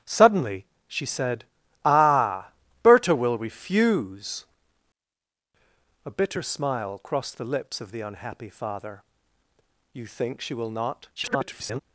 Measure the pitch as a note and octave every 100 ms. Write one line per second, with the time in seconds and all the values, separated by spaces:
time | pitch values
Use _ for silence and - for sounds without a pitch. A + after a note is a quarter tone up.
0 | - - A3 G3 A#2 F#2+ - _ _ -
1 | C3+ - B2 A#2+ - _ _ _ D3+ D3
2 | D3+ C#3+ A2 F#2 - _ _ _ A3+ A#3+
3 | F3+ C#3+ A#2+ A#2 A2 - - G3 A#3 F#3+
4 | G2 G2 G2 - - _ _ _ _ _
5 | _ _ _ _ _ _ _ _ _ _
6 | - - G3 F#3+ - - C#3+ B2+ G2+ G2
7 | - C#3+ - - A#2+ C#3 - - G#2+ A2+
8 | G#2+ G2+ A#2 - G#2+ - A2 G2+ G#2+ G2+
9 | _ _ _ _ _ _ _ _ _ C3
10 | A2 - A#2+ C3 - A#2+ A2+ A2 A#2+ -
11 | - - - - - - - B2 _